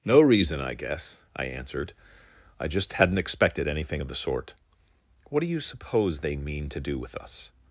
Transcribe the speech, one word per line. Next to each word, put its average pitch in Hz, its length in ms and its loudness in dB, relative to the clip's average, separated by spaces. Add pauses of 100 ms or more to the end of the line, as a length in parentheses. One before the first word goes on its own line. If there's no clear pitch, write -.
"No 120 180 8
reason, 98 380 6
I 65 140 -4
guess," - 480 -8 (140)
I 65 80 -6
answered; 65 480 -8 (640)
"I - 100 -4
just 92 260 -2
hadn't 95 240 4
expected 85 500 0
anything 73 360 -4
of 69 80 -6
the 67 60 -8
sort. 64 400 -4 (760)
What 147 120 -2
do 170 60 -2
you 170 140 -4
suppose 104 600 -2
they 73 160 -2
mean 73 320 -6
to 71 120 -6
do 69 180 -4
with 62 160 -10
us?" - 360 -12 (200)